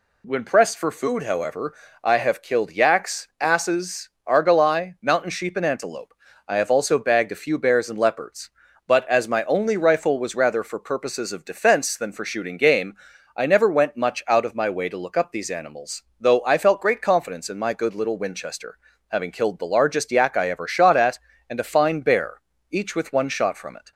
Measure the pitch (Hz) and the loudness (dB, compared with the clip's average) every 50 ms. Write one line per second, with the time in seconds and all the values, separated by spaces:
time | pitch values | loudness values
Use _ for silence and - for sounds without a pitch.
0 | _ _ _ _ _ 120 131 131 113 - - 208 226 - - - - 156 - - | _ _ _ _ _ -6 -4 -4 -4 4 6 6 6 6 0 -4 -6 -6 -4 -2
1 | - - 247 226 147 113 95 85 85 80 - 90 127 151 - - - - _ _ | -4 -2 -2 -2 -2 -2 -2 -2 -2 -6 -6 -8 -10 -10 -10 -14 -20 -20 _ _
2 | - 113 117 117 120 127 107 - - - 127 120 107 87 80 98 120 151 170 190 | 0 2 2 2 2 0 -2 -2 -4 -2 -2 -2 -2 -2 0 2 4 4 4 2
3 | 190 - - - - _ _ _ 143 156 165 170 - 185 175 175 180 180 - - | 0 -6 -12 -12 -12 _ _ _ 0 0 0 0 0 -2 -4 -4 -4 -8 -12 -14
4 | - _ _ _ _ - 123 147 160 180 175 160 151 156 156 165 180 185 180 _ | -14 _ _ _ _ 2 2 2 4 4 4 4 4 4 2 -2 -4 -8 -16 _
5 | 107 135 156 170 160 180 - - 180 180 175 196 175 156 135 - - 87 80 67 | 0 0 0 0 0 -6 -8 -6 -8 -6 -4 -2 -2 -2 -2 -4 -6 -12 -12 -12
6 | 60 _ _ _ _ _ _ _ _ - 101 104 104 - 123 139 147 - 160 135 | -16 _ _ _ _ _ _ _ _ -4 0 0 2 4 4 2 4 2 0 0
7 | 113 123 117 117 117 101 101 - - 151 156 143 135 127 123 120 110 117 113 107 | 2 2 2 2 2 0 -6 -12 -4 -4 -4 0 2 2 2 2 0 -2 -2 2
8 | 113 110 - 85 69 60 _ - - - _ _ _ _ _ _ _ - 127 131 | 2 2 2 0 -16 -14 _ -18 -18 -18 _ _ _ _ _ _ _ 2 2 2
9 | - - 120 127 113 113 117 113 107 - 147 190 220 226 220 185 160 165 160 151 | 4 2 0 0 2 0 -2 -2 0 0 0 0 0 -2 -2 2 2 2 2 4
10 | - 160 143 127 127 117 - 120 131 123 110 113 107 - - 101 _ - 139 131 | 2 -2 -2 0 -4 -6 -2 0 0 2 2 -2 -6 -4 -10 -10 _ -6 -6 -6
11 | - 131 - - 117 95 101 87 _ - 90 - - 226 214 147 135 - - - | -6 -8 -6 -6 -6 -6 -8 -12 _ -14 -12 0 2 4 4 4 0 -6 -6 -6
12 | 117 107 98 - 107 - - 113 92 90 90 87 135 156 143 104 92 98 - _ | -8 -8 -8 -10 -10 -8 -8 -8 -8 -8 -4 2 4 4 4 2 -2 -6 -12 _
13 | - - _ _ _ _ _ - 127 147 185 208 196 180 160 147 147 143 _ 120 | -20 -20 _ _ _ _ _ -4 0 2 4 4 4 4 4 2 2 2 _ -2
14 | 123 123 - - - - 117 117 117 117 104 113 110 107 92 92 90 90 101 92 | -2 -2 -2 -4 -2 2 2 2 2 0 -4 -2 -2 -2 -2 -2 -4 -4 -6 -8
15 | 90 87 - 165 170 _ - 110 95 - 90 85 78 76 76 73 73 - - - | -10 -4 -2 -2 -2 _ -6 -10 -6 -6 -8 -8 -8 -12 -16 -16 -14 -14 -14 -16
16 | _ _ _ _ 113 123 123 123 123 120 143 165 - 196 196 196 - 208 - - | _ _ _ _ 4 4 4 4 4 2 0 4 4 2 2 4 0 -2 -2 -2
17 | - 202 190 170 - - 90 82 - - 98 101 110 117 113 - 117 113 98 101 | 0 2 2 2 0 -4 -14 -12 -12 -12 -8 -4 -4 -4 -2 -2 -4 -4 -2 -4
18 | 110 113 113 98 101 95 90 87 - 82 - - - - - _ _ _ _ _ | -4 -4 -4 -4 -6 -8 -8 -10 -12 -12 -12 -12 -16 -18 -20 _ _ _ _ _
19 | _ _ 110 101 92 - - - 117 104 95 - 87 87 98 117 139 151 147 151 | _ _ -4 -4 -4 -6 -4 -2 -2 -2 -2 -6 -6 0 2 2 2 2 0 -4
20 | - - 123 123 127 139 - 104 92 90 90 - 85 - - - 175 185 165 131 | -6 0 2 2 2 2 0 -2 -2 -2 -4 -6 -8 -8 2 4 4 6 6 4
21 | 117 123 - - _ _ _ _ _ _ 123 117 117 - - 151 151 156 160 156 | 2 2 0 -6 _ _ _ _ _ _ -8 -8 -8 0 0 2 2 2 -2 -2
22 | 131 147 123 98 76 57 - _ _ _ _ _ _ _ - 190 202 202 - 165 | 2 2 2 2 0 -4 -12 _ _ _ _ _ _ _ -6 -6 -6 -4 -6 -6
23 | 160 - - 135 135 139 - - 120 98 87 - - 76 62 - _ - _ | -6 -2 -2 -2 -2 -2 -2 -2 -2 -2 -2 -6 -14 -16 -16 -16 _ -20 _